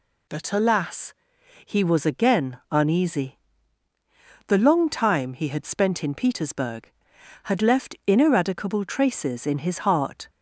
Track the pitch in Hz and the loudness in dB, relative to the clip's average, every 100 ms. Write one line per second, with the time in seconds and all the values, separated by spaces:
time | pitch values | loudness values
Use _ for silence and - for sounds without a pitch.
0 | _ _ _ 156 - 208 226 214 165 - | _ _ _ -10 -4 0 2 0 -2 -12
1 | - _ _ _ _ - - 202 180 165 | -18 _ _ _ _ -20 -4 0 2 2
2 | 160 - 240 214 131 127 _ 151 151 170 | 0 0 2 2 -2 -8 _ 0 2 2
3 | 180 147 131 _ _ _ _ _ _ _ | 0 -4 -6 _ _ _ _ _ _ _
4 | _ _ - - _ 196 247 339 330 - | _ _ -20 -20 _ 4 4 4 0 0
5 | 220 160 127 131 151 147 - - 190 175 | 0 0 -2 -6 -4 -4 -8 -2 -2 0
6 | 147 139 254 - 151 - 123 113 _ _ | -6 -2 -2 -2 -6 -4 -6 -6 _ _
7 | _ _ - - - 190 214 262 - - | _ _ -20 -20 -6 0 2 2 -2 -6
8 | - 202 311 226 175 175 196 208 196 - | 2 4 6 4 2 -4 -4 -4 -4 0
9 | 269 - 139 120 147 143 160 175 208 165 | -2 0 -6 -4 -4 -2 -2 -2 0 0
10 | 139 - - _ | 0 -8 -20 _